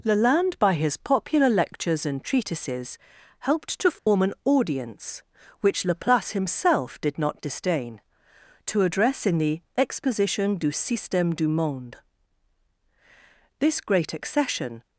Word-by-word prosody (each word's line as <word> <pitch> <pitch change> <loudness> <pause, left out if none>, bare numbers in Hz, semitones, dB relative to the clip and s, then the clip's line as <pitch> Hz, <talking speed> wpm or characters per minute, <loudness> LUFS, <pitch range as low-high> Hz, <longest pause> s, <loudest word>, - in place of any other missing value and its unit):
Lalande, 250 - +3
by 205 -5 +4
his 155 -3 0
popular 275 +1 +2
lectures 170 -6 0
and 140 -2 -4
treatises, 155 - -2 0.4
helped 295 +4 -2
to 360 - +4
form 210 -9 +1
an 190 +1 +1
audience 150 - -1 0.4
which 200 -2 +2
Laplace 190 +6 +2
himself 200 - +1
did 150 0 -2
not 150 -1 -3
disdain 140 - -3 0.7
to 210 -2 +1
address 210 +9 +2
in 170 -5 +2
the 155 +2 -1
Exposition 205 -6 0
du 155 -4 -1
Système 175 -2 0
du 155 -1 0
Monde. 145 -6 -3 1.6
This 305 +1 +2
great 180 -6 0
accession 140 - -2
190 Hz, 120 wpm, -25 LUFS, 155-245 Hz, 1.6 s, by